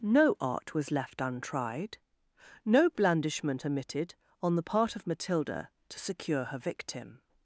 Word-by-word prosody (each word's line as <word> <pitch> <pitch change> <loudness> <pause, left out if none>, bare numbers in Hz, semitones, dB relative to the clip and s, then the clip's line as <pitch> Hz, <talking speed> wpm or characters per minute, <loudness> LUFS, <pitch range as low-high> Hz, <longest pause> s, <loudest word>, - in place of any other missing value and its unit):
No 285 +9 +7
art 130 -2 -3
was 155 -1 -1
left 140 -3 -2
untried, 130 - -4 0.7
no 265 +10 +8
blandishment 155 - +2
omitted, 145 +4 -3 0.3
on 175 -1 +3
the 170 - +1
part 225 +5 +2
of 220 - -10
Matilda, 165 -2 -2 0.2
to - - -10
secure 160 -8 -2
her 135 - -6
victim. 120 - -7
160 Hz, 135 wpm, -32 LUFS, 135-200 Hz, 0.7 s, no